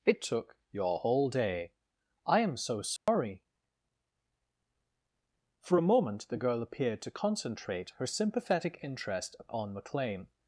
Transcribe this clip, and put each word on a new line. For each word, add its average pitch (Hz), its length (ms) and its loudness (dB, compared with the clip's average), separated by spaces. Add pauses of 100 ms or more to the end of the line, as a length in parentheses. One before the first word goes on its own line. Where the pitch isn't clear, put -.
It - 160 4
took - 360 -4 (140)
your 90 280 0
whole 131 300 2
day. 95 440 -2 (520)
I 170 140 4
am 185 180 0
so 110 240 -4
sorry!" 127 640 0 (2250)
For - 180 4
a 170 60 8
moment 170 480 2
the 123 80 -2
girl 120 240 2
appeared 117 400 -2
to 123 100 -8
concentrate 110 840 -2
her 131 100 -4
sympathetic 190 760 -2
interest 120 540 -6 (140)
on 107 240 -4
McLean. 101 560 -4 (180)